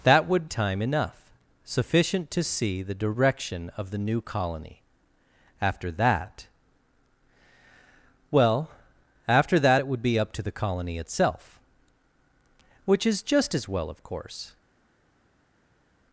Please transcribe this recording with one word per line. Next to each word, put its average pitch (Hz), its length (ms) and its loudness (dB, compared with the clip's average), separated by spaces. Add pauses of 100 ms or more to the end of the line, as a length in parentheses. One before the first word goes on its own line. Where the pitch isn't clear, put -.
That 156 240 6
would 175 200 0
time 101 360 -2
enough, 123 400 -4 (440)
sufficient 165 680 0
to 175 120 -2
see 95 400 -4
the 95 120 -6
direction 107 840 -2
of 95 140 -8
the 101 60 -6
new 110 240 -2
colony. 82 640 -8 (800)
After 95 320 -2
that 95 540 -2 (1800)
Well, 131 400 4 (600)
after 139 320 4
that 131 200 6
it 135 80 -2
would 131 140 -4
be 117 180 2
up 107 140 -2
to 104 100 -8
the 101 80 -4
colony 90 460 -4
itself. - 600 -2 (1300)
"Which 196 180 2
is 220 160 0
just - 320 2
as 131 160 -4
well, 82 220 -4
of - 120 -16
course. - 520 -12 (1600)